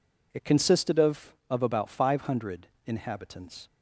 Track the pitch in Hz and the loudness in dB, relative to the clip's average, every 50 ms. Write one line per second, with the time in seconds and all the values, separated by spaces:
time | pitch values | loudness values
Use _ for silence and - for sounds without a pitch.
0 | _ _ _ _ _ _ _ 127 _ - 147 143 - - 185 170 - - 160 160 | _ _ _ _ _ _ _ -12 _ 2 2 4 6 4 4 4 4 0 4 4
1 | 156 151 147 - - - _ _ _ _ 131 120 127 113 120 110 101 - - - | 4 4 2 -4 -14 -20 _ _ _ _ -2 -2 0 0 0 -2 -4 -6 -2 0
2 | 135 131 143 139 - - 135 117 113 101 90 85 - _ _ _ _ - 117 101 | 0 0 0 -2 -2 -4 -4 -4 -4 -6 -10 -10 -14 _ _ _ _ -8 -8 -8
3 | - 113 107 101 92 _ - 92 90 85 - - - _ _ _ | -6 -8 -10 -10 -12 _ -16 -16 -16 -16 -18 -20 -20 _ _ _